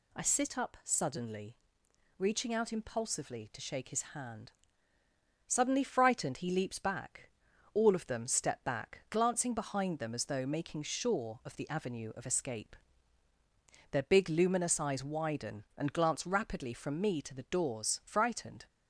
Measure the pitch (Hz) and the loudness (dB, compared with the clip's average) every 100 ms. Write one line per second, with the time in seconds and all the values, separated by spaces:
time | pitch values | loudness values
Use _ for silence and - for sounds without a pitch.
0 | _ - 165 - 285 - 233 - - - | _ -4 2 2 2 -2 -6 -6 -4 0
1 | 165 127 117 107 107 - _ _ _ _ | 0 -2 -6 -6 -10 -16 _ _ _ _
2 | _ _ 190 220 233 226 233 220 - 233 | _ _ 0 2 0 -2 -2 -4 -4 -4
3 | 226 - 147 120 107 - - 139 - - | -2 -4 -6 -10 -10 -12 -6 -6 -4 -6
4 | - 156 123 110 107 _ _ _ _ _ | -6 -10 -10 -12 -16 _ _ _ _ _
5 | _ _ _ _ _ - 247 269 262 - | _ _ _ _ _ 2 4 4 2 6
6 | 254 247 143 127 180 185 190 - 196 170 | 6 6 -2 -2 0 2 0 -2 -2 -2
7 | - - - _ _ _ - 208 220 180 | -8 -18 -20 _ _ _ -2 6 6 6
8 | - 117 117 - 151 - - 117 - - | 0 -4 0 0 0 0 -2 -4 -6 -18
9 | _ 214 233 233 247 226 196 202 190 160 | _ 2 2 2 0 -2 -2 -2 -2 -2
10 | 113 120 - 135 131 156 165 156 143 - | -4 -4 -2 -2 0 -2 -4 -8 -6 -2
11 | 240 185 113 110 139 - 123 156 127 120 | 0 0 -2 -10 -12 -10 -4 -4 -4 -6
12 | 110 - 123 - - 117 - - _ _ | -8 -10 -2 -2 -2 -8 -10 -20 _ _
13 | _ _ _ _ _ _ _ - - 143 | _ _ _ _ _ _ _ -20 -4 -2
14 | 135 190 185 160 185 185 175 - 147 131 | 6 6 6 4 4 4 2 0 0 -2
15 | 135 151 160 147 110 104 - - 143 - | -2 -2 0 -2 -6 -10 -14 -4 -2 4
16 | 165 139 175 196 226 180 127 117 147 147 | 4 2 0 0 0 -6 -6 -6 -4 0
17 | 208 160 - 131 - 180 156 110 110 - | 0 0 -4 -12 -2 0 0 -2 -2 -4
18 | - - 240 220 110 - - _ | -2 2 2 0 -10 -14 -20 _